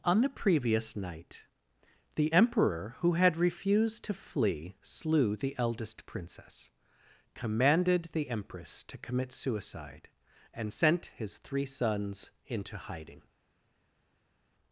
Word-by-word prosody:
On 180 +5 +5
the 270 - +3
previous 125 - +2
night, 90 -5 -8 0.7
the 155 +1 +1
Emperor, 160 - +4
who 175 0 +3
had 180 0 +6
refused 200 +6 +2
to 205 - -1
flee, 100 - -2
slew 145 -9 +1
the 135 +5 -4
eldest 115 -2 -3
Princess, 85 -1 -7 0.7
commanded 155 +10 +3
the 150 -4 -1
Empress 95 -7 -6
to - - -8
commit 125 +1 -3
suicide, 115 -7 -2 0.5
and 110 -2 -5
sent 160 +8 +3
his 110 -4 -5
three 140 0 -3
sons 105 -7 -1 0.2
into - - -5
hiding. 80 0 -11
130 Hz, 115 wpm, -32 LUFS, 105-170 Hz, 0.7 s, had